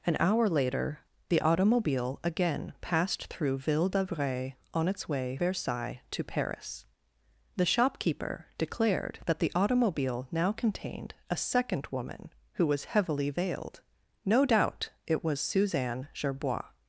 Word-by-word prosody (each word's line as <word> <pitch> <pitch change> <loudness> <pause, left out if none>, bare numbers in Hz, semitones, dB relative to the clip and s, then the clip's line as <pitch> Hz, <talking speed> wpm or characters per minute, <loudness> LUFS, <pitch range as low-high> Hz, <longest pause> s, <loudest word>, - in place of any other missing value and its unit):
An 170 - +2
hour 220 +4 +4
later, 145 -1 0 0.3
the 165 - +4
automobile 160 - +3
again 170 -1 -1
passed 170 +2 0
through 135 -5 -1
Ville 155 +5 +2
d'Avray 140 -9 -1 0.2
on 165 0 +1
its 195 +2 -2
way 130 -3 -2
Versailles 125 -9 -2
to - - -2
Paris. - - -5 0.7
The 180 - +3
shopkeeper 240 +8 +1
declared 225 -5 0
that 165 -2 +1
the - - +2
automobile 170 - +2
now 170 +5 +2
contained 220 -1 -4
a - - -1
second 250 - 0
woman 130 -2 -7 0.2
who - - +2
was 145 -1 0
heavily 150 -9 +1
veiled. 175 +5 -4 0.4
No 235 +8 +5
doubt, 225 -6 +2 0.2
it 160 0 +1
was 145 -3 0
Suzanne 135 -10 0
Gerbois. 135 -1 -2
165 Hz, 130 wpm, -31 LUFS, 135-195 Hz, 0.7 s, No